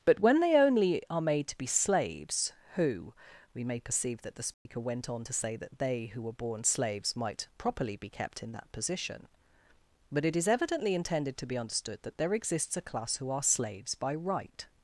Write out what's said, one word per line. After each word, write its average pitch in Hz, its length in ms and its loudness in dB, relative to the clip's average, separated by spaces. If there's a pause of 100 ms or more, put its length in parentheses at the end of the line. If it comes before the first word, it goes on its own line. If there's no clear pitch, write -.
But 165 140 8
when 233 200 8
they 339 160 4
only 240 540 6
are 165 120 0
made 147 260 2
to - 100 -10
be 131 100 -6
slaves 92 840 0 (220)
who." 110 380 0 (400)
We 123 120 -6
may 120 160 -4
perceive 123 400 -2
that - 160 -10
the 120 60 -8
speaker - 360 -8
went 120 300 -4
on 117 160 -6
to 120 100 -6
say 113 220 -2
that - 240 -12
they 120 320 -2
who 117 100 -8
were 113 100 -4
born 113 320 -4
slaves 104 520 0
might 117 320 -4 (100)
properly 131 380 -2
be 101 120 -12
kept - 360 -8
in 113 80 -10
that - 200 -12
position. - 540 -6 (840)
But 143 120 2
it 160 120 2
is 170 120 2
evidently 247 460 2
intended 156 440 0
to 139 100 -8
be 127 100 -2
understood 110 460 -4
that - 160 -8
there 165 120 2
exists - 460 -2
a 131 40 -4
class - 340 -4
who 131 160 -4
are 139 100 0
slaves 110 540 0
by 135 180 -2
right. 160 540 -4 (160)